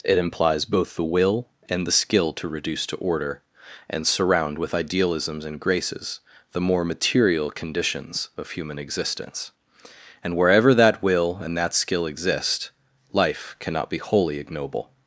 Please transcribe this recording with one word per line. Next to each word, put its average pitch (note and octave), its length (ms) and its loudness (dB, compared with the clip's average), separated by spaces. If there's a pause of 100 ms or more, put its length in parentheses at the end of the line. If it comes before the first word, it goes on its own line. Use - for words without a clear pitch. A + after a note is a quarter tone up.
It F#2+ 140 4
implies E2 480 2
both G2+ 300 0
the E2+ 80 -2
will F#2 440 2 (220)
and F2+ 180 -2
the F2 60 -2
skill F2 400 2
to - 160 -8
reduce D2+ 380 -4
to - 100 -8
order, D2+ 440 -4 (500)
and D#2+ 160 -4
surround E2 520 2
with E2 160 -2
idealisms E2 720 -2
and D2+ 160 -8
graces, - 600 -2 (320)
the F2+ 80 -2
more F2+ 240 2
material E2+ 680 2
conditions D#2 840 -6
of D#2+ 140 -10
human D2+ 280 -8
existence; - 720 -8 (760)
and F2 120 -4
wherever G2+ 380 6
that A2+ 280 6
will F2+ 400 2
and E2 140 -4
that E2+ 180 -2
skill F2 320 -2
exist, D#2 640 -4 (420)
life F2 460 0
cannot D#2+ 320 -4
be E2 80 -4
wholly E2 400 2
ignoble. C#2+ 520 -8 (160)